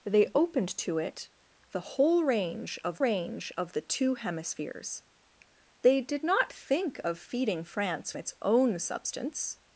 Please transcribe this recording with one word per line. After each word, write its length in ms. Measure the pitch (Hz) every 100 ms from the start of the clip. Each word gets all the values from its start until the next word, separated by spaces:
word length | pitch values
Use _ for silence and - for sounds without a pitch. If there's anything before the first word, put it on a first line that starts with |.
They 280 | 208 208 208
opened 440 | 277 339 285 180 -
to 200 | - 160
it 320 | 165 - - _ _ _ _
the 100 | 185
whole 420 | - - 294 339
range 560 | 302 226 175 - 165 -
of 160 | 175 165
range 540 | 262 202 170 208 - -
of 160 | 175
the 100 | -
two 340 | - - 262 247
hemispheres. 880 | 202 165 160 - 151 - - - _ _ _ _ _ _ _ _
They 180 | 254 269
did 240 | 254 285
not 280 | 311 403 -
think 480 | - - 302 381 -
of 140 | 170 170
feeding 460 | - 240 240 170
France 480 | 170 - 202 165 - -
its 180 | - -
own 380 | 190 233 262 175
substance. 800 | - - - - 311 - - - _